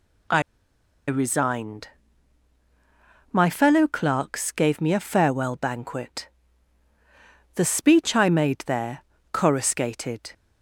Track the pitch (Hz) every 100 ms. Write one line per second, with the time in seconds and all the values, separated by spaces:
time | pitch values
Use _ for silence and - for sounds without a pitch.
0 | _ _ _ 156 - _ _ _ _ _
1 | - 135 131 151 131 120 107 107 - _
2 | _ _ _ _ _ _ _ _ _ _
3 | _ _ _ 196 175 - 285 311 311 -
4 | 156 131 143 - - - 156 147 160 196
5 | - 202 156 131 127 127 131 120 117 131
6 | 120 - - _ _ _ _ _ _ _
7 | _ _ - _ _ - 175 - - 330
8 | - 233 196 165 151 135 - 123 117 131
9 | _ _ _ - 160 135 - - 120 -
10 | - 117 - - _ _